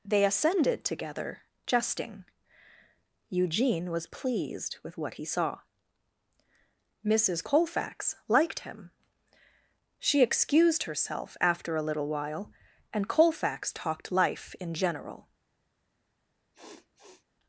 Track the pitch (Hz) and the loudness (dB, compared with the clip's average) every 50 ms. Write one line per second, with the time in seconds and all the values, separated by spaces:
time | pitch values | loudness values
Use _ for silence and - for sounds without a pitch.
0 | _ 202 208 202 202 196 196 - - 311 381 392 269 180 147 - _ - 160 - | _ 2 2 4 4 4 2 2 2 2 4 4 2 2 0 0 _ -6 -4 -4
1 | - 156 143 - 151 135 - - _ _ _ _ _ - 254 240 240 - - - | -6 -8 -6 -6 -8 -8 -8 -10 _ _ _ _ _ 2 2 2 2 0 -4 -6
2 | 151 - - - 180 _ _ _ _ _ _ - - - - - - _ _ _ | -6 -8 -10 -16 -16 _ _ _ _ _ _ -20 -20 -20 -20 -20 -20 _ _ _
3 | _ _ _ _ _ _ 185 180 180 170 165 208 254 269 196 165 180 180 165 170 | _ _ _ _ _ _ 0 0 2 2 2 2 2 2 2 0 -2 -2 -2 -4
4 | - - - - - 262 247 196 151 - - - - - - - - 180 - - | -4 -6 -14 -6 -4 -2 -2 0 -2 -4 -6 -8 -8 -8 -10 -10 -12 -10 -8 -6
5 | 156 123 - - 147 - - 180 170 147 - - _ _ _ _ _ _ _ _ | -6 -6 -6 -8 -8 -4 -2 -2 -2 -2 -4 -8 _ _ _ _ _ _ _ _
6 | _ _ _ _ _ _ _ _ _ _ _ _ _ _ _ _ _ _ _ _ | _ _ _ _ _ _ _ _ _ _ _ _ _ _ _ _ _ _ _ _
7 | - 208 214 226 - - 175 170 - - - 311 339 320 - - - - - _ | 0 2 2 2 2 0 -2 -2 -2 2 4 4 4 4 -2 -4 -4 -4 -10 _
8 | - - - - _ - 262 269 339 330 - - - - - - - 170 _ _ | -6 -6 -6 -6 _ 4 4 4 4 2 -2 -10 -10 -10 -12 -12 -16 -20 _ _
9 | _ _ _ _ _ _ _ _ _ _ _ _ _ _ _ _ _ _ _ _ | _ _ _ _ _ _ _ _ _ _ _ _ _ _ _ _ _ _ _ _
10 | - - - 285 254 226 - - - - 285 311 339 339 302 - - - 151 - | -2 2 6 6 4 4 4 -2 0 4 6 6 6 6 4 0 -4 -6 -4 -6
11 | - - 156 160 - - - - - 180 170 - - 170 160 156 156 156 151 151 | -4 -4 -4 -6 -8 -8 -4 0 2 2 2 0 -2 -2 -2 0 0 0 -2 -2
12 | 147 147 151 147 147 151 151 165 208 - - _ - _ _ _ _ _ - 214 | -2 -2 -2 -4 -4 -4 -6 -6 -8 -10 -14 _ -20 _ _ _ _ _ -4 -4
13 | 196 - - - 330 339 311 - - 147 135 - - - - - - 165 160 - | -2 2 6 6 6 6 4 0 -2 -4 -4 -4 -8 -10 -10 -6 -4 -4 -4 -4
14 | - - 185 185 180 147 123 - - - - - 180 170 165 156 190 175 160 143 | -6 -2 2 2 2 2 0 -4 -10 -16 -12 -8 -6 -6 -2 0 0 -2 -2 -4
15 | - - - - - _ _ _ _ _ _ _ _ _ _ _ _ _ _ _ | -8 -10 -12 -14 -18 _ _ _ _ _ _ _ _ _ _ _ _ _ _ _
16 | _ _ _ _ _ _ _ _ _ _ _ _ - - - - _ _ _ _ | _ _ _ _ _ _ _ _ _ _ _ _ -20 -20 -20 -20 _ _ _ _
17 | - 370 370 _ _ _ _ _ _ | -20 -20 -20 _ _ _ _ _ _